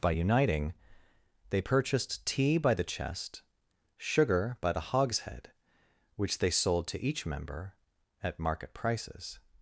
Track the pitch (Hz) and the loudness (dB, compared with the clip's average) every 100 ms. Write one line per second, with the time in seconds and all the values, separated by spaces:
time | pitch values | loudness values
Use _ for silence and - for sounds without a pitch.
0 | 87 80 90 120 135 76 76 - - - | 2 2 4 4 4 2 -2 -6 -18 -20
1 | - _ _ _ - 98 - 135 127 127 | -20 _ _ _ -2 -2 2 0 2 -2
2 | - - - - 135 165 139 95 85 - | -2 -6 -4 0 2 4 2 2 -2 -4
3 | 67 90 - - _ _ _ _ _ _ | -6 -6 -10 -14 _ _ _ _ _ _
4 | - - 139 90 110 123 87 85 - 127 | 0 2 4 4 2 0 0 0 0 2
5 | 135 - - 82 - _ _ _ _ _ | 2 0 -6 -12 -16 _ _ _ _ _
6 | _ - 98 - 92 - 98 87 82 - | _ -4 -2 2 2 2 2 2 0 -2
7 | 135 156 82 71 76 73 95 _ _ _ | -2 -2 -4 -4 -6 -8 -10 _ _ _
8 | _ _ 92 - 80 80 - - 113 117 | _ _ -6 -2 -2 -2 -6 -4 -2 -2
9 | - - - - _ - | -6 -12 -14 -14 _ -20